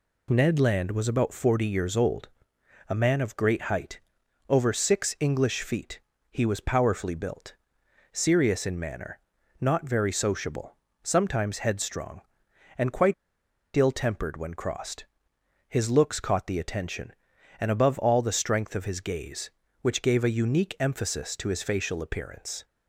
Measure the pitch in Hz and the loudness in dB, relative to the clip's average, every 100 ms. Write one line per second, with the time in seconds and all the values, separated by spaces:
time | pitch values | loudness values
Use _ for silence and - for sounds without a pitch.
0 | _ _ - 123 151 156 131 98 90 107 | _ _ 0 4 4 4 2 2 0 -2
1 | 110 123 - - 127 113 110 95 90 107 | 0 0 0 2 2 2 2 0 0 2
2 | 120 - - _ _ _ _ - - 104 | 2 0 -10 _ _ _ _ -20 -6 0
3 | 120 135 110 - 107 117 - 95 80 - | 2 2 -2 2 2 2 -2 -4 -4 -18
4 | _ _ _ _ - 135 123 - - - | _ _ _ _ 0 2 2 0 0 0
5 | - - 143 135 131 - - 113 - - | 0 -2 0 2 0 0 -4 -6 -6 -16
6 | _ _ _ - 113 101 - 131 123 98 | _ _ _ -2 0 0 0 2 2 0
7 | 92 82 95 - - _ _ _ _ _ | -4 -4 -6 -8 -16 _ _ _ _ _
8 | _ - 160 170 123 95 98 90 80 64 | _ -4 2 4 4 2 -2 -4 -6 -8
9 | - - _ _ _ _ 131 160 143 120 | -14 -16 _ _ _ _ 0 0 0 0
10 | 104 - 107 95 85 71 - _ _ _ | 2 0 0 0 -4 -8 -12 _ _ _
11 | - 170 196 113 104 - 117 101 - - | 0 0 2 -2 -2 -2 -2 -2 -6 -8
12 | - - _ _ _ _ _ - 123 - | -10 -14 _ _ _ _ _ -4 -4 4
13 | 185 196 _ _ _ _ _ 143 135 - | 2 2 _ _ _ _ _ 2 2 2
14 | 123 107 82 80 80 85 - - - - | -4 -2 -6 -6 -8 -6 -6 -6 -10 -14
15 | - _ _ _ _ _ _ 127 113 127 | -16 _ _ _ _ _ _ -2 2 4
16 | 147 - - 95 - 90 - 107 90 - | 4 0 0 -2 0 -6 -4 -6 -6 -10
17 | - - _ _ _ - 110 107 135 135 | -12 -18 _ _ _ -6 -2 4 2 4
18 | 120 120 117 - - 107 107 101 101 90 | 2 4 2 -2 0 0 0 -6 -6 -6
19 | - 85 71 69 - _ _ _ 127 - | -6 -8 -8 -12 -14 _ _ _ -2 0
20 | 131 123 120 113 117 147 196 - 135 135 | 2 4 2 2 2 2 0 -2 -4 -2
21 | 110 - - - 104 90 - 101 - 85 | -4 -4 -8 -6 -4 -2 0 -2 -2 -6
22 | 80 - 52 50 - - - _ | -4 -6 -6 -12 -12 -12 -14 _